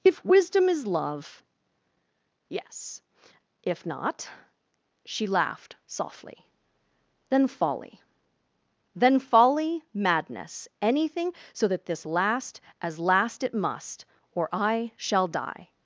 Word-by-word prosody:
"If 380 Hz, -1 st, +5 dB
wisdom 370 Hz, 0 st, +6 dB
is 320 Hz, -, 0 dB
love 155 Hz, -4 st, -4 dB, 1.1 s
yes. -, -, -9 dB, 0.6 s
If -, -, -4 dB
not" -, -, -5 dB, 0.8 s
She 220 Hz, -, -3 dB
laughed 195 Hz, -2 st, -1 dB
softly. -, -, -9 dB, 0.9 s
"Then 270 Hz, 0 st, +5 dB
folly?" 265 Hz, +1 st, -4 dB, 0.9 s
"Then 255 Hz, +2 st, +6 dB
folly, 275 Hz, +6 st, +4 dB
madness, 185 Hz, -, -2 dB
anything 315 Hz, +10 st, 0 dB, 0.2 s
so 220 Hz, -, +1 dB
that 185 Hz, -2 st, -3 dB
this 165 Hz, -2 st, -5 dB
last, 195 Hz, +10 st, -1 dB, 0.2 s
as 170 Hz, -2 st, -6 dB
last 190 Hz, +8 st, +2 dB
it 255 Hz, -, -2 dB
must, 215 Hz, -, -4 dB, 0.3 s
or -, -, -2 dB
I 225 Hz, +2 st, 0 dB
shall 190 Hz, -3 st, +1 dB
die!" 165 Hz, -, -7 dB
230 Hz, 105 wpm, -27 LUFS, 185-290 Hz, 1.1 s, wisdom